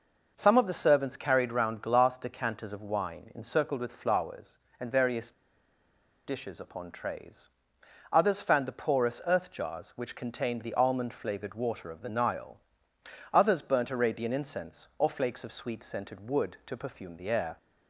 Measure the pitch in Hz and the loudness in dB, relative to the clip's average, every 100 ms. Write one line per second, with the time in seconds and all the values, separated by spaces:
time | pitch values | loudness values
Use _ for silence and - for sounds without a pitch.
0 | _ _ _ - 202 233 202 175 160 143 | _ _ _ 2 6 6 4 2 6 6
1 | 135 - 151 131 123 117 113 110 117 120 | 4 -4 2 2 4 0 0 -2 2 4
2 | 127 - 120 - 120 107 107 101 104 104 | 4 2 -10 -4 -4 -4 -8 -8 -4 -2
3 | 92 82 - - 110 160 147 135 120 - | -2 -8 -14 -12 0 0 0 -4 -6 -4
4 | 117 101 85 - 101 - _ _ 123 131 | 0 2 0 -10 -16 -20 _ _ 0 2
5 | 127 117 - _ _ _ _ _ _ _ | 2 0 -8 _ _ _ _ _ _ _
6 | _ _ - 131 - 85 92 90 87 - | _ _ -8 -8 -8 -10 -10 -10 -10 -8
7 | 101 82 85 - - _ _ _ - - | -8 -8 -12 -18 -20 _ _ _ -20 -20
8 | - 156 190 196 - 147 131 - - 139 | 4 4 4 0 4 4 2 -4 0 4
9 | 120 - - 180 180 - 80 82 - - | 2 0 2 2 0 -6 -6 -6 -12 -10
10 | 120 - 123 - 131 120 110 - 131 131 | -10 -6 -8 -4 -2 -2 -2 2 2 2
11 | 120 - 113 101 101 107 120 107 - 82 | -4 -4 -4 -4 -6 -4 -4 -4 -8 -10
12 | 120 110 120 87 60 57 _ _ _ _ | -4 0 0 0 -10 -18 _ _ _ _
13 | - - - 165 196 165 - 131 120 127 | -20 -18 2 4 6 2 2 0 2 2
14 | 117 110 113 135 143 - 80 - - _ | 2 2 -2 -2 -4 -8 -8 -14 -18 _
15 | 151 - 127 123 113 - 123 113 - 107 | 0 2 -2 -2 -10 -6 -6 -6 -6 -8
16 | 98 98 104 139 95 - - 127 135 - | -8 -12 -2 0 -2 -6 -12 -8 -10 -10
17 | 92 82 92 113 82 - _ _ | -14 -10 -2 -2 -2 -8 _ _